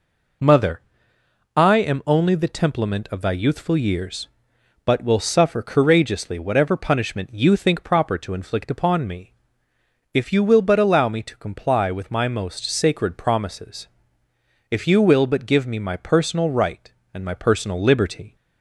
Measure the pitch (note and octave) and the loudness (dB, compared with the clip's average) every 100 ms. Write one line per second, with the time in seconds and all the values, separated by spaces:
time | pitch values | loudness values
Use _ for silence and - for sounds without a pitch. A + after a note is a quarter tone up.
0 | _ _ _ _ C#3 D3 G2 E2 _ _ | _ _ _ _ 4 4 4 -6 _ _
1 | _ _ _ _ _ - F3 G#3+ E3+ C#3 | _ _ _ _ _ 2 4 2 0 -4
2 | - D#3 F3 F3+ E3 - D#3+ B2+ G#2+ G2+ | 0 2 2 0 -2 -2 -2 0 -2 -4
3 | G#2 G2 G2 F#2 A#2 D3+ - E3 A2+ F2+ | -6 -4 -4 0 -2 -2 -4 -2 0 -2
4 | F#2 - - _ _ _ _ _ - B2 | -6 -12 -16 _ _ _ _ _ -2 0
5 | A#2+ A2 - - E3 - - C#3+ C#3 E3 | 0 0 2 2 2 0 -2 2 4 4
6 | D3 G2+ - F2 E2+ A#2 D3 F#3 - C3+ | 2 -4 -6 -8 -2 0 0 -2 0 -2
7 | A2 G#2 F#2+ G#2 C#3+ G3 F#3 E3+ - E3+ | -2 -8 -10 0 2 4 2 -2 0 0
8 | D#3 F2+ - F#2 F2+ A2 - B2 F3 F3 | 0 -4 -6 -8 -4 -6 -4 -4 0 0
9 | A2+ F2 F#2 _ _ _ _ _ _ _ | -4 -10 -16 _ _ _ _ _ _ _
10 | _ C3 - F#3+ G3+ A3+ F#3+ G3+ G#3 E3+ | _ -4 0 0 4 4 4 2 4 4
11 | A#2+ A2 - - G#2 G2 - B2 F#2+ F#2 | 2 -2 -10 -12 -12 -6 -2 0 0 -4
12 | F#2 A2+ B2 A#2 F#2 - - - D#3+ D3+ | -6 -4 -2 -4 -6 -8 -8 -2 -2 0
13 | G2 - - A2+ G#2 - - - - _ | -4 -2 -2 0 -2 -10 -18 -18 -20 _
14 | _ _ _ _ _ _ _ A2+ - G3 | _ _ _ _ _ _ _ -4 2 4
15 | G#3 C3+ C3+ C3+ A2+ C#3+ B2 A2 G2+ F2+ | 6 4 2 -2 0 0 0 -6 -6 -8
16 | - D#3+ D#3+ E3 E3 B2+ E2+ - _ _ | 0 0 0 -4 -2 0 -2 -4 _ _
17 | _ G2 F#2+ F2+ - G#2+ G#2 F2+ G#2+ C3 | _ -10 -8 -2 0 0 -2 -2 2 2
18 | F#2+ - G#2+ _ _ _ | 0 -4 -18 _ _ _